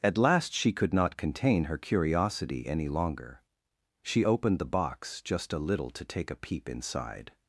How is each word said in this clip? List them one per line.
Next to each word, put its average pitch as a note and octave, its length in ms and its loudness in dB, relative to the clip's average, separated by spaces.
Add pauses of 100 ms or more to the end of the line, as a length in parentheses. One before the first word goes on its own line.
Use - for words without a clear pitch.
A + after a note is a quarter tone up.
At G2+ 140 4
last D#3 360 4
she - 180 2
could G2 220 0
not F2+ 240 4
contain E2+ 480 2
her D2+ 120 -4
curiosity D#2+ 880 0
any D2+ 220 -2
longer. C#2+ 540 -4 (600)
She A2 220 2
opened G#2+ 360 2
the - 60 -2
box D2 560 -4
just - 320 -4
a E2 60 -2
little D2+ 320 -2
to - 120 -14
take - 260 -8
a - 60 -8
peep - 340 -8
inside. A#1+ 640 -8 (180)